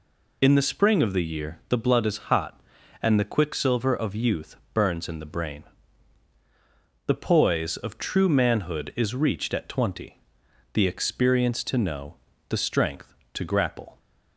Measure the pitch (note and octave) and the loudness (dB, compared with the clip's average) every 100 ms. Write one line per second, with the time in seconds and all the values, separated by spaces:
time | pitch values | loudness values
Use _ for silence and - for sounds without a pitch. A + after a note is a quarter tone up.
0 | _ _ _ _ C3+ C#3+ C3+ - G#3 G#3 | _ _ _ _ 4 4 2 2 4 4
1 | A2 F#2 E2 D#2 D2+ E2 _ A#2+ A#2 B2 | 2 0 -2 -4 -6 -8 _ -2 2 2
2 | G#2+ - - A#2 D#2 _ _ _ - - | 2 -4 -2 -2 -2 _ _ _ -20 -4
3 | A2+ G#2+ G2+ - D3+ - C3 B2 B2+ B2+ | 2 2 2 0 0 0 0 0 0 -2
4 | G#2 G#2 A#2+ E2+ - - _ - G2+ E2 | -4 -2 0 -2 -6 -20 _ 0 0 0
5 | E2 D#2+ D2+ E2+ D#2+ D2 - _ _ _ | -6 -8 -6 -6 -6 -8 -16 _ _ _
6 | _ _ _ _ _ _ _ _ _ _ | _ _ _ _ _ _ _ _ _ _
7 | - C3+ - E3+ A2 E2 E2 - A2 - | -4 -4 2 4 4 2 -2 -6 -8 -8
8 | - F#3+ F#3+ C#3 B2 A2+ E2+ D#2+ C#2+ - | -2 2 4 4 4 2 -2 -6 -6 -4
9 | G#2+ B2 D3 E2 - F2+ - - A2 - | -4 0 -2 -2 -4 -6 -4 -2 -2 -2
10 | - _ _ _ _ _ _ - F#2 - | -14 _ _ _ _ _ _ 0 0 0
11 | - - B2+ B2+ B2 A#2 - B2+ F#2+ D2 | -8 0 2 2 0 -2 -4 -2 -2 -4
12 | C#2+ - _ _ _ A2 - - F#2+ C#2+ | -10 -16 _ _ _ -4 -2 -2 -2 -4
13 | - _ _ - E2 G2+ E2 - - - | -18 _ _ -10 -2 0 0 -4 -16 -20
14 | _ _ _ | _ _ _